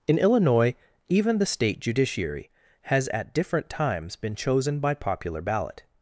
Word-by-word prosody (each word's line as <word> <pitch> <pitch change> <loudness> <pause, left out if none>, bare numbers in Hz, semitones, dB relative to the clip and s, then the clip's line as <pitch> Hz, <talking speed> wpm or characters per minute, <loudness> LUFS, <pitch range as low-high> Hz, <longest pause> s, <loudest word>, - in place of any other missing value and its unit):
In 155 +1 +5
Illinois, 145 - +5 0.4
even 215 +4 +3
the 200 - +3
State 110 - 0
judiciary 115 - -2 0.3
has 135 -1 +1
at - - -5
different 160 0 -1
times 105 - -3
been 110 -1 -7
chosen 135 +5 0
by 145 0 0
popular 90 - -5
ballot. 105 +3 -4
135 Hz, 150 wpm, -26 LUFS, 105-155 Hz, 0.4 s, In